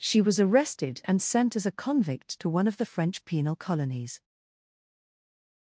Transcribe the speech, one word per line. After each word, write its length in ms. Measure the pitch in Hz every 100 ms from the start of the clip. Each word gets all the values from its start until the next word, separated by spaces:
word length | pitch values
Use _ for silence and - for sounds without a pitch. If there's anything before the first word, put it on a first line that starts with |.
She 160 | - 220
was 200 | 208 202
arrested 600 | 196 247 302 - 135 127
and 160 | - 190
sent 340 | - 233 240
as 120 | 220 190
a 40 |
convict 720 | - - 285 165 131 - -
to 80 | 175
one 220 | 165 208
of 80 | 202
the 80 |
French 400 | 226 - 165 -
penal 320 | - 160 147 165
colonies. 640 | - 160 135 123 120 - _ _ _ _ _ _ _ _ _ _ _ _ _ _